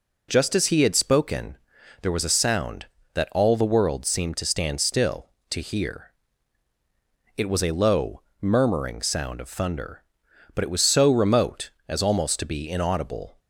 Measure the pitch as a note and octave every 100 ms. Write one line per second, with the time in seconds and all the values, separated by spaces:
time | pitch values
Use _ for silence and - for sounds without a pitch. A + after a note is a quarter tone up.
0 | _ _ _ B2 C#3 F#3+ - D#3+ B2+ -
1 | - C#3 - C2+ A1 - _ _ - -
2 | F#2+ E2+ E2 - A#2+ A2 B1 G#1+ - _
3 | _ - D#2 - G#2 A2+ A2 A2+ F#2+ C2+
4 | - - E2+ D#2+ E2+ - D#2+ C#2+ - B2+
5 | A2 G1+ - _ _ - - G#2 F2+ -
6 | - _ _ _ _ _ _ _ _ _
7 | _ _ _ - G2+ F#2+ F2 E2 G#2+ F#2+
8 | A#1 - _ _ G2 A2+ C3 E2+ B1+ A#1
9 | - - C2 B1 B1+ - F#2 D#2 G1+ -
10 | _ _ _ _ - - - F2+ - -
11 | C#3+ B2 G2+ A#2+ E2 - - _ - E2
12 | F#2+ G#2 D#2 - D#2 D2+ D#2 F2+ F2 F2+
13 | C2 A1+ G1+ _